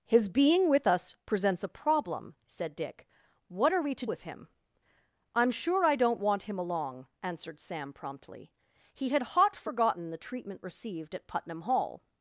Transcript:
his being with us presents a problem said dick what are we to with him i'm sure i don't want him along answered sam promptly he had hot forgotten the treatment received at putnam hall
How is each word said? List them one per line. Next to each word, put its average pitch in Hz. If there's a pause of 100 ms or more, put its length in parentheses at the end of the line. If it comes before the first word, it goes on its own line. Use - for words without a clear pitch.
his 220
being 311
with 277
us 180 (100)
presents 190
a 196
problem 190 (120)
said 156
dick - (400)
what 220
are 370
we 285
to -
with 208
him - (880)
i'm 240
sure 359
i 294
don't 233
want 202
him 202
along 156 (160)
answered 170
sam 147
promptly - (420)
he 269
had 269
hot 370
forgotten 226
the 160
treatment 202
received 175
at -
putnam 165
hall 185 (180)